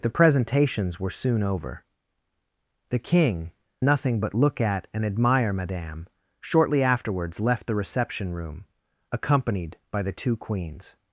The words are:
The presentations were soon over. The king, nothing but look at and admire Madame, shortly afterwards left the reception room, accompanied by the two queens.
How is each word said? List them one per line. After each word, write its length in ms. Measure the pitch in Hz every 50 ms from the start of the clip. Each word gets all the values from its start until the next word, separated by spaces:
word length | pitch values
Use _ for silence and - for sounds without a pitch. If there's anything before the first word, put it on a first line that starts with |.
The 80 | - 117
presentations 880 | - - 170 165 143 139 120 - 131 143 147 135 - - 98 90 87 -
were 120 | 92 92
soon 320 | - - - 131 120 110 104
over. 400 | 98 98 90 78 65 62 - _ _ _ _ _ _ _ _ _ _ _ _ _ _ _ _ _ _ _ _ _ _
The 100 | - 117
king, 520 | - - 175 175 165 127 92 82 82 85 _ _ _ _ _ _ 127
nothing 340 | 139 147 135 - 131 117 107
but 160 | 101 98 -
look 260 | 113 135 147 - -
at 280 | 120 104 98 92 - _
and 120 | - 110 110
admire 480 | 107 98 110 120 120 131 131 117 104
Madame, 560 | 98 92 90 87 95 87 82 80 78 80 87 _ _ _ _ _ _ _
shortly 420 | - - - 160 160 87 147 139
afterwards 560 | 131 127 127 120 - 113 95 92 85 85 82 -
left 280 | 107 117 123 - -
the 80 | - 110
reception 580 | 104 98 - - 127 117 - - - 101 90
room, 320 | 87 87 82 78 76 78 - _ _ _ _ _ _ _ _ _
accompanied 640 | - - - - 143 135 - - 104 95 85 80 - _ _ _
by 100 | - 101
the 120 | 95 98 92
two 240 | - - 123 117 110
queens. 580 | - - 110 95 87 80 71 - - - - _ _ _